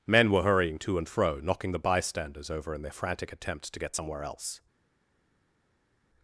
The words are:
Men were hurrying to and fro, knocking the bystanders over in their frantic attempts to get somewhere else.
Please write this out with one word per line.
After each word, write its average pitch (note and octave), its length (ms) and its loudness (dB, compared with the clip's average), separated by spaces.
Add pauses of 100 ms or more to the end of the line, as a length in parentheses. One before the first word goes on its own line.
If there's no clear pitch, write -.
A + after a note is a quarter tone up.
Men A2 240 6
were F#2+ 100 6
hurrying F2+ 380 4
to F#2+ 180 -2
and D#2+ 100 -2
fro, E2 320 2
knocking F2+ 340 -2
the F2 60 -2
bystanders D#2+ 720 -2
over D#2 240 -4
in D2 80 -6
their D2 100 -8
frantic - 400 -6
attempts - 380 -8
to - 100 -12
get - 180 -6
somewhere D#2 300 -6
else. - 380 -10 (1600)